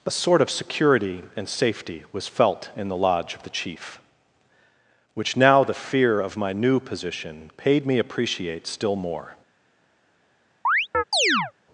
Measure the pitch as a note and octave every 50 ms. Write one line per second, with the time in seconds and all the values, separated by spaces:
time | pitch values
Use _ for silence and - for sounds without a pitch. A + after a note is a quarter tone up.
0 | _ C#3 - - - F3 F3+ D#3 C3 - - - - - - - D#3 D3 C3+ A#2
1 | G2+ F#2+ F2+ F2+ F2 - - A2 G2 - - - C3+ A#2 G#2 - - - F2 D#2
2 | - _ - G2 - - - - A#2+ G#2 E2 - - - - A#2 G2+ G2 F#2 F2+
3 | F#2+ F#2 F2+ E2+ D#2+ - - - - - - - - F#2 E2 - - - - -
4 | _ _ _ _ _ _ _ _ _ _ _ _ _ _ _ _ _ _ _ _
5 | _ _ _ A2+ G#2+ - - B2 C3 C3+ C3+ C#3 C3+ A2+ G2 - - - - C3+
6 | B2+ A#2+ G#2+ G2+ F#2+ F#2+ - G#2+ G2+ F#2+ F#2+ G2+ A#2 B2+ C3+ B2+ C3 - G#2+ F2+
7 | - F2 - - - E2+ D#2 D#2 D#2+ D2+ _ - - C#3 C#3+ D3 C3+ C3+ C3 A#2+
8 | G#2 - - - A#2+ A2+ - - F#2 E2+ E2 E2 - - - - A2+ G#2 G2+ G2
9 | F2+ F2 E2 D2+ - - - _ _ _ _ _ _ _ _ _ _ _ _ _
10 | _ _ _ _ _ _ _ _ _ _ _ _ _ - C6+ - - - - A#4+
11 | A#4+ _ - - - - - C6+ A5 E5 _ _ _ _